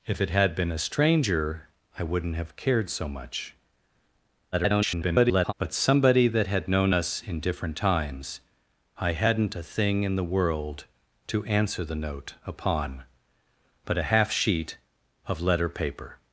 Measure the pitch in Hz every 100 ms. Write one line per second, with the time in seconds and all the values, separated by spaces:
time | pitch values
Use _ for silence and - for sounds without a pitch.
0 | - 98 95 92 98 80 85 80 - -
1 | 151 165 110 85 78 78 - _ _ -
2 | 82 90 87 80 80 - 135 120 95 -
3 | 76 67 62 - - _ _ _ _ _
4 | _ _ _ _ _ 90 87 104 101 85
5 | 87 85 123 95 90 - 80 - - 143
6 | 135 127 120 110 95 98 87 95 95 90
7 | 82 - - 82 90 87 85 78 101 85
8 | 73 67 67 - _ _ _ _ _ -
9 | 90 82 113 113 104 90 82 - 101 101
10 | 98 95 87 95 87 78 76 73 - _
11 | _ _ - 107 101 104 107 - 80 78
12 | 78 71 - - - 87 98 80 69 65
13 | - _ _ _ _ _ _ _ - 95
14 | 82 110 107 - - 82 78 - _ _
15 | _ _ - 82 87 87 85 - 76 71
16 | - - _